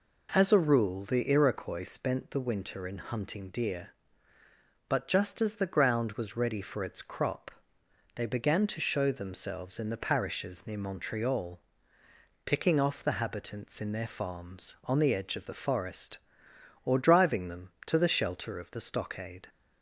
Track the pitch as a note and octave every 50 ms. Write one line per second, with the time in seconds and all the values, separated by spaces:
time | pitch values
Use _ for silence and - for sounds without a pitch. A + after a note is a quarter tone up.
0 | _ _ _ _ _ - - F#3+ F#3+ - G#3+ F#3+ D#3+ D3+ D3 B2+ G#2+ F#2 F#2 F#2+
1 | G2 - C3 B2 - - C#3 D3 D3+ C3 A2+ - - - F2 F2 F#2 - - -
2 | - C3 B2+ C3 - - - C#3 B2+ B2 A2 G2 F#2 - - G2 F#2 F#2 G2 F#2
3 | - - A#2+ A2 G2 - - G2+ F#2+ F#2 - A#2+ A#2 G#2 F#2 F2 G2 - _ _
4 | _ _ _ _ _ _ _ _ - - _ _ _ _ _ _ _ _ C#3 C3
5 | - - - F#3+ G3+ - - - A3+ G#3+ - - G3 F3 - D#3 C#3 B2+ A#2+ A#2
6 | A#2 A2 G#2+ - A#2 G2+ - A#2 A#2+ A#2+ A2+ G2+ F#2+ - - G#2+ F#2+ F2+ - -
7 | - - - - D3 A2 - - _ - - _ _ _ _ _ _ _ _ _
8 | _ _ _ - A#2+ G#2+ C3 A#2+ - D3+ D#3 F#3+ G#3+ G3+ - D3+ - - - D3
9 | C#3 C#3 C3 - G2+ F#2+ F2+ - - G2 F2+ E2+ F#2 F#2 - - A2 G#2+ A2+ -
10 | - - D3+ B2+ G#2 E2 - - - F#2+ F2 - - - G#2+ G#2 G2+ G2 F#2+ F#2+
11 | - - - G#2+ A2 B2+ C3+ A2 F2+ F2 F2+ - _ _ _ _ _ _ _ _
12 | _ - - - _ _ _ _ _ - D3 - - F#3 D#3+ C#3+ C#3 C#3 - -
13 | - D3 A2+ F#2 A#2 G#2+ - G#2 - - - G#2 G2+ - - - A2 G#2 G#2 A2
14 | A2+ - - - G#2 F#2 F2+ F2 E2+ F2 F#2 F#2 - - - _ - - C3 D3
15 | D#3 C#3 A2 F#2+ G2 - - G2+ - - - - - - C3+ G#2+ F#2 F#2 - -
16 | - - - - _ _ _ _ - - - - - - - _ _ C3+ C3 C3
17 | B2+ D#3+ E3+ F#3 F#3+ D#3 B2 F#2+ F#2 F2+ E2+ F2+ F2+ - _ _ - - - D#3+
18 | F3 E3 - - A2+ F2+ F#2 - - - G2 F2 F2 - - A#2+ - - - A#2+
19 | F#2 - - - F#2 F2 F2+ F#2 - - _ _ _ _ _ _